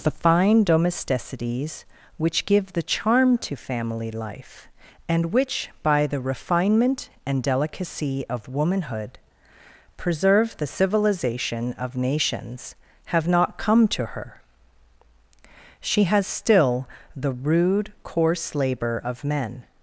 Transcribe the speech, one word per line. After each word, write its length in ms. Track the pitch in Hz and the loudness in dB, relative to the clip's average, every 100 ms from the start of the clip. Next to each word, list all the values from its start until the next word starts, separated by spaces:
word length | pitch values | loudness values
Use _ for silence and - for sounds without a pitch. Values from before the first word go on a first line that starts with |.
The 80 | 156 | -2
fine 540 | - 170 170 196 226 | 0 2 4 4 4
domesticities 1160 | 190 165 175 - - 127 - 123 120 120 151 - - - - - | 4 4 2 -2 -4 -4 -4 -6 -4 -4 -6 -10 -20 -20 -20 -4
which 280 | 160 - | -2 -2
give 280 | - 202 190 | 2 2 2
the 80 | 175 | -6
charm 560 | - - 214 247 262 240 | -4 -2 2 4 4 2
to 160 | - | 0
family 540 | 139 - 120 117 113 113 | -8 -6 -4 -2 -4 -4
life, 580 | 110 110 135 - - - - - - - | -6 -6 -10 -16 -20 -20 -20 -20 -16 -2
and 240 | 165 165 | 0 2
which, 380 | 220 269 - - - | 0 0 -4 -10 -4
by 240 | 156 147 147 | 2 2 2
the 120 | 139 | -2
refinement 920 | 127 135 - 170 196 220 247 269 - _ | -4 -6 0 2 4 2 2 -2 -8 _
and 200 | - 135 | -2 -2
delicacy 840 | 131 131 151 - 180 - 143 135 - | 0 0 0 -4 -10 -4 -4 -2 -4
of 220 | 123 - | -6 -6
womanhood, 680 | 135 160 190 143 113 107 - _ _ _ - - - _ - | -2 0 0 -4 -6 -8 -14 _ _ _ -20 -20 -20 _ -6
preserve 600 | 180 156 190 202 226 - | -4 2 4 4 2 -4
the 80 | |
civilization 1080 | 147 - 185 208 208 190 123 123 - 117 120 - | -6 0 0 2 2 0 -2 -2 -4 -4 -4 -4
of 180 | 127 | -6
nations, 800 | 127 127 151 - 107 107 127 - - _ _ | -2 -2 0 -2 -4 -8 -12 -14 -20 _ _
have 220 | - 170 160 | -2 0 2
not 320 | 175 180 - | 2 0 -2
come 280 | - 226 220 | 2 4 4
to 180 | - 117 | 0 -6
her. 300 | 117 120 - _ _ _ _ _ _ _ _ _ _ - - - _ | -8 -12 -16 _ _ _ _ _ _ _ _ _ _ -20 -20 -20 _
She 260 | - - | -2 0
has 200 | 180 208 | 2 2
still 640 | 190 - - 208 131 123 131 - - | 0 -4 4 6 6 2 -6 -16 -16
the 160 | 135 139 | -6 -4
rude, 640 | 127 139 170 175 202 208 - | -2 0 2 2 0 -2 -12
coarse 540 | - - 160 175 - | -6 0 0 0 -4
labor 480 | 147 135 127 120 117 | -2 -2 0 -2 -2
of 220 | 123 123 | -4 -6
men. 400 | 143 147 117 107 - _ | -4 -2 -4 -8 -16 _